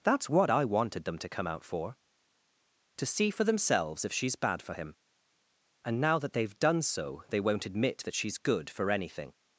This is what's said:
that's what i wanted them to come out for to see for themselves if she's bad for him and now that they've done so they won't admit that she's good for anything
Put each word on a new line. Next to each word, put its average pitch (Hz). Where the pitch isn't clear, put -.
that's 262
what 170
i 135
wanted 104
them 85
to 90
come -
out 80
for 90
to -
see 208
for 220
themselves 113
if 104
she's 127
bad 92
for 87
him 80
and 120
now 160
that 139
they've 113
done 165
so 73
they 104
won't 107
admit 107
that -
she's -
good 90
for 98
anything 82